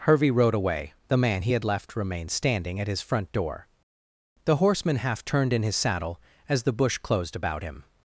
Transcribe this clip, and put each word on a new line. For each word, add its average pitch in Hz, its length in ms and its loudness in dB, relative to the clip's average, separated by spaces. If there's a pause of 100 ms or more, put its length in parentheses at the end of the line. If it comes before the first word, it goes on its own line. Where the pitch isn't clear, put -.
Hervey 151 260 4
rode 117 240 4
away. 85 380 -2 (160)
The 127 80 2
man 110 260 2
he 120 100 0
had 113 140 0
left 101 320 -2
remained 90 340 -4
standing 95 480 -2
at 104 80 -2
his 101 140 -2
front 107 320 -4
door. 85 340 -4 (800)
The 156 120 4
horseman 180 400 2
half 113 280 -4
turned 135 280 0
in 110 120 2
his 107 100 0
saddle 87 460 -2 (280)
as 135 140 0
the 131 100 0
bush 120 260 0
closed 90 360 -2
about 82 300 -4
him. 69 240 -10 (180)